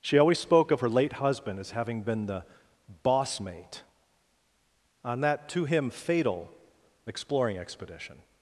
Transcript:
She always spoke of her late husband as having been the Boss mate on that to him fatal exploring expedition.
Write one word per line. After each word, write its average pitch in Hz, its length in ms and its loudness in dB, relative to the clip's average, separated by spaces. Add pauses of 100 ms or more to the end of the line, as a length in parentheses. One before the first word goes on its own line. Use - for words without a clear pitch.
She - 160 2
always 160 220 6
spoke 165 320 4
of 139 80 4
her 123 100 2
late 127 240 4
husband 127 460 -2
as 95 120 -10
having 117 300 -4
been 110 240 -2
the 95 180 -6 (600)
Boss 131 380 2
mate 92 440 -12 (1200)
on 123 180 -4
that 147 280 0
to 175 160 -2
him 143 260 0
fatal 113 600 -2 (560)
exploring 113 520 -2
expedition. 85 640 -14 (220)